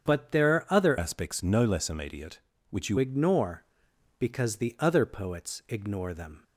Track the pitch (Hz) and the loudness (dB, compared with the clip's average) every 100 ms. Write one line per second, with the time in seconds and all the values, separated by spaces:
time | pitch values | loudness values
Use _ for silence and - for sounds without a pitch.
0 | - 147 - 156 151 165 - 196 185 127 | 2 0 0 2 4 4 2 4 4 2
1 | 85 - 85 - 90 107 120 87 - 78 | -2 -4 -6 -4 2 4 4 2 -2 -6
2 | 73 71 78 - _ _ _ - - 104 | -8 -10 -14 -16 _ _ _ -8 -2 0
3 | 135 135 165 185 95 80 _ _ _ _ | 0 0 2 2 0 -6 _ _ _ _
4 | _ _ 120 - 120 104 120 - 160 165 | _ _ -4 -2 -4 -2 -4 0 2 2
5 | 110 - 95 85 - - _ 117 101 98 | 2 -2 -8 -8 -10 -14 _ -8 -6 -4
6 | 90 82 80 80 _ | -6 -8 -12 -16 _